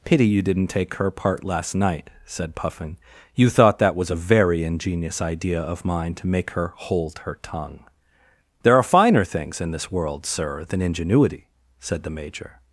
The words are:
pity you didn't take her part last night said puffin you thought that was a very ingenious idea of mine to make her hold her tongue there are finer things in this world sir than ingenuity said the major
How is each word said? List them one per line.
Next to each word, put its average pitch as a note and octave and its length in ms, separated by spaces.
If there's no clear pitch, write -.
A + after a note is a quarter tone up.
pity C#3+ 220
you G#2 160
didn't F#2 260
take - 280
her G2 160
part - 340
last F2+ 320
night F#2+ 340
said E2 300
puffin - 420
you B2 140
thought A2+ 300
that F#2 160
was F2 140
a F2+ 60
very F2 480
ingenious E2 580
idea E2 400
of D#2+ 240
mine E2+ 300
to - 120
make F2+ 240
her E2+ 240
hold E2 440
her - 220
tongue D2 440
there A#2+ 120
are C3 80
finer F3+ 420
things - 360
in E2+ 100
this D#2 200
world D2+ 340
sir D2+ 400
than F#2 160
ingenuity F2 680
said - 240
the - 60
major - 500